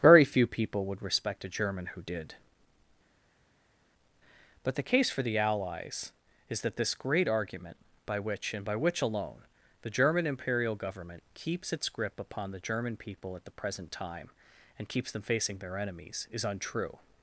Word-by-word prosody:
Very 160 -1 +14
few 125 -2 +5
people 110 -4 -1
would 100 -1 -5
respect - - +1
a - - -7
German 95 -1 -2
who 90 - -10
did. 85 -2 -7 2.3
But 130 0 0
the 140 - -1
case 255 - +6
for 135 - -1
the 115 -3 +1
Allies 105 -4 0 0.4
is - - -2
that - - -2
this - - +2
great 165 +7 +3
argument 95 -6 -1 0.3
by 105 -1 -1
which, 105 0 -3
and 105 -2 -5
by 105 +1 -1
which 175 +4 +2
alone, 105 -3 -1 0.4
the 115 - -6
German 155 +9 +5
Imperial 120 -5 +1
Government 95 -4 -8
keeps 175 +3 -4
its 160 - 0
grip - - -4
upon 100 -2 -7
the 95 - -9
German 115 +3 -2
people 95 -3 -10
at 90 - -12
the - - -14
present - - -6
time, - - -8 0.5
and - - -8
keeps 125 - -2
them 110 - -6
facing 105 -3 +1
their 95 0 -7
enemies, 95 -4 -5
is - - -2
untrue. 100 -2 -3
105 Hz, 170 wpm, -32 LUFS, 95-130 Hz, 2.3 s, Very